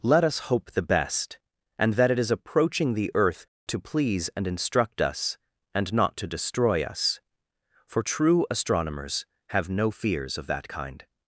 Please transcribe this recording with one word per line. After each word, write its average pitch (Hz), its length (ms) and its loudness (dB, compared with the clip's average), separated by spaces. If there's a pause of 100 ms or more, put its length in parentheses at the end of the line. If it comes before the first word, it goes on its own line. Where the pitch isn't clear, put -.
Let 147 200 6
us 156 160 0
hope - 320 0
the 104 100 0
best, - 560 -2 (400)
and 110 160 2
that 123 160 4
it 123 80 2
is 117 140 0
approaching 151 640 0
the 104 180 -2
earth 92 320 2 (220)
to 110 120 -4
please 107 560 -2
and 98 120 -2
instruct 101 520 -2
us, - 380 -2 (380)
and 98 180 0
not 110 240 2
to - 100 -6
destroy 87 560 0
us, - 380 -4 (640)
for - 160 -2
true 160 500 2
astronomers 78 760 -2 (220)
have 92 200 -2
no 104 220 0
fears 80 480 -4
of 73 100 -8
that 71 220 -4
kind. 67 380 -12 (240)